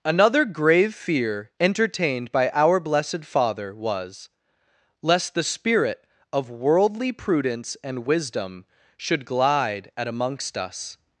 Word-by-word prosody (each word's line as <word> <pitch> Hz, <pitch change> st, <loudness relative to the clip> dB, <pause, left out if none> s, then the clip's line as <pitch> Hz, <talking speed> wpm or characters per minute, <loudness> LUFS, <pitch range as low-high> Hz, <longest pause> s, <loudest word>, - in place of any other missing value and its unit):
Another 210 Hz, -, +5 dB
grave 175 Hz, +3 st, +4 dB
fear 115 Hz, -9 st, -3 dB
entertained 175 Hz, -, +1 dB
by 130 Hz, -1 st, +2 dB
Our 160 Hz, +5 st, +5 dB
Blessed 155 Hz, 0 st, -2 dB
Father 105 Hz, -9 st, -1 dB
was, 100 Hz, -4 st, -6 dB, 0.7 s
lest 170 Hz, +2 st, +2 dB
the 170 Hz, -, +1 dB
spirit 230 Hz, +8 st, 0 dB, 0.3 s
of 140 Hz, -3 st, -2 dB
worldly 190 Hz, -, +2 dB
prudence 130 Hz, -, -2 dB
and 130 Hz, -3 st, -8 dB
wisdom 115 Hz, -, -3 dB, 0.3 s
should 160 Hz, -6 st, -2 dB
glide 130 Hz, -5 st, 0 dB
at 120 Hz, 0 st, -5 dB
amongst 125 Hz, +3 st, -4 dB
us. -, -, -7 dB
145 Hz, 120 wpm, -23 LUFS, 120-170 Hz, 0.7 s, Another